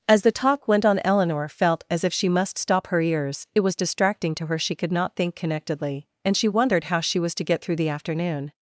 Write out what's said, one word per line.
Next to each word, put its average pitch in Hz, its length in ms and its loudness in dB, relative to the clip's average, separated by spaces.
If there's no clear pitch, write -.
As 214 160 4
the 233 80 6
talk 277 360 0
went 208 180 2
on 202 200 4
Eleanor 170 420 2
felt 165 420 0
as 170 140 0
if 180 100 0
she - 140 0
must 180 300 0
stop - 300 0
her 170 140 0
ears; 151 540 -2
it 214 60 6
was 185 140 0
distracting 185 600 0
to 165 120 -6
her; 160 120 -2
she - 160 -4
could 170 160 -4
not 175 240 -2
think 175 200 -2
connectedly, 151 720 -4
and 196 100 2
she - 120 0
wondered 208 380 2
how 170 140 0
she 165 200 -2
was 170 160 -2
to - 80 -6
get 165 180 0
through 170 160 -4
the 156 120 0
afternoon. 151 640 -4